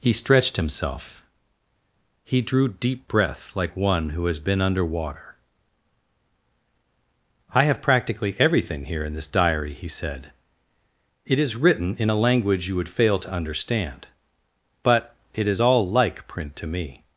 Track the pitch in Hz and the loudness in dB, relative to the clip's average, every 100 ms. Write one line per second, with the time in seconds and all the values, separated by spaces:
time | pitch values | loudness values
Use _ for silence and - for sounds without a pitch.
0 | 123 110 - 135 - - 80 - 76 67 | 2 0 4 4 4 -2 -2 -2 -4 -6
1 | - - _ _ _ _ _ _ _ _ | -14 -20 _ _ _ _ _ _ _ _
2 | _ _ - 127 110 131 135 95 123 127 | _ _ -2 -2 2 0 0 0 -4 -4
3 | _ 107 87 - - 95 87 92 98 87 | _ 2 2 -2 -8 -4 -4 0 0 0
4 | 78 80 87 78 82 98 95 92 85 82 | -2 -2 -2 -2 -2 0 0 0 -2 -4
5 | 78 - - - _ _ _ _ _ _ | -6 -10 -20 -20 _ _ _ _ _ _
6 | _ _ _ _ _ _ _ _ _ _ | _ _ _ _ _ _ _ _ _ _
7 | _ _ _ _ _ 123 151 135 - 127 | _ _ _ _ _ 0 2 0 2 0
8 | - 104 104 - 151 156 85 76 73 80 | 0 -4 -4 0 2 2 -2 -8 -6 -6
9 | 76 76 - 95 87 78 73 76 87 - | -4 -6 -2 2 2 0 -4 -10 -12 -8
10 | 78 69 - _ _ _ _ _ _ _ | -8 -8 -14 _ _ _ _ _ _ _
11 | _ _ - 135 143 113 165 - 90 95 | _ _ -2 0 0 2 2 2 -2 0
12 | 110 107 117 127 98 95 87 90 82 - | 0 2 2 2 2 0 0 -4 -4 2
13 | 110 98 - 92 80 78 - 117 82 - | 2 2 -2 -4 -4 -6 -2 -2 -2 -8
14 | - _ _ _ _ _ _ _ 123 117 | -20 _ _ _ _ _ _ _ 2 2
15 | - _ _ - 104 98 120 127 92 113 | 0 _ _ -2 0 2 4 4 2 2
16 | 104 - - - 76 - 82 87 76 64 | 0 -2 -14 -10 -10 -8 -6 -6 -6 -12
17 | _ | _